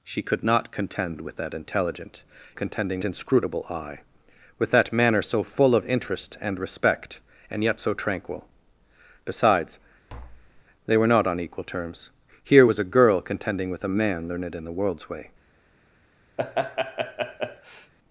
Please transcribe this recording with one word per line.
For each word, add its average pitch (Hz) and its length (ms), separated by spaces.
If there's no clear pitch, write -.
She - 180
could - 220
not 113 280
contend 90 500
with 78 160
that 80 160
intelligent, 85 680
contending 95 520
inscrutable, 90 640
eye; 76 320
with 117 140
that 120 200
manner 117 300
so 104 220
full 131 320
of 101 100
interest - 540
and 101 180
respect, - 640
and 107 120
yet 107 180
so 104 140
tranquil. 87 540
Besides, 95 540
they - 100
were 113 100
not 110 200
on 87 120
equal 87 260
terms. - 460
Here 135 240
was 110 140
a 90 120
girl 110 300
contending 98 480
with 87 140
a 98 60
man 95 380
learned 87 280
in 82 100
the 85 80
world's 92 360
way. 80 200